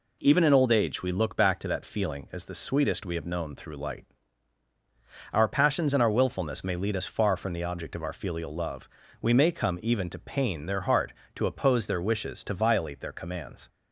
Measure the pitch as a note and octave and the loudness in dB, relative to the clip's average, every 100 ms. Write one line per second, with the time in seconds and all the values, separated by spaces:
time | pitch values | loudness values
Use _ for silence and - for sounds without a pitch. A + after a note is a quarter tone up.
0 | _ _ C#3 D#3+ D#3+ C#3 B2+ A2 E2 - | _ _ 4 6 6 6 6 4 2 -2
1 | F#2 F2+ G#2+ - G2 F2+ F2+ D#2+ - G#2+ | -2 0 0 2 2 2 -2 -4 -4 -4
2 | F2+ C#2+ C#2 F2+ - F2+ - C#3 B2 F2+ | -2 -4 -8 -10 -6 -6 0 2 2 0
3 | F2+ F2 D#2+ F2 D#2 C#2+ - D2 C#2+ B1+ | -2 -4 -2 -2 -4 -8 -10 -6 -6 -8
4 | _ _ _ _ _ _ _ _ _ _ | _ _ _ _ _ _ _ _ _ _
5 | _ - - G#2 A2 - C#3+ - D#3 C3+ | _ -20 -2 2 2 4 2 2 0 2
6 | A#2 G#2+ B2+ - D#2+ C#2 F#2 F2+ G2 F#2 | 4 4 2 0 -4 -4 -4 -2 -2 -2
7 | - - G#2+ F#2 G2 E2+ E2+ F2 E2 E2+ | -4 0 2 2 -2 -4 -4 -4 -6 -6
8 | D#2 - G2 E2 D#2+ D#2 D#2+ C#2 - _ | -6 -6 -4 -4 -4 -4 -4 -6 -14 _
9 | - - A2+ A#2+ E3 - G2+ F2+ A2 A2+ | -20 -4 2 4 4 2 -2 0 0 0
10 | F2+ F2 - - B2+ D#2+ E2 G2 F#2+ A#2+ | -2 -6 -6 -2 -2 -2 -4 -4 0 0
11 | - - - - G2+ - C3+ B2 G#2+ F2+ | 0 -12 -20 -4 -4 2 2 2 0 -2
12 | F#2+ A2+ - - - F#2+ A2 G#2+ D#2+ C#2+ | 0 -2 -2 -6 -6 0 2 2 0 -8
13 | D2+ - F2 F2 B1+ - - _ _ | -10 -8 -6 -6 -8 -14 -18 _ _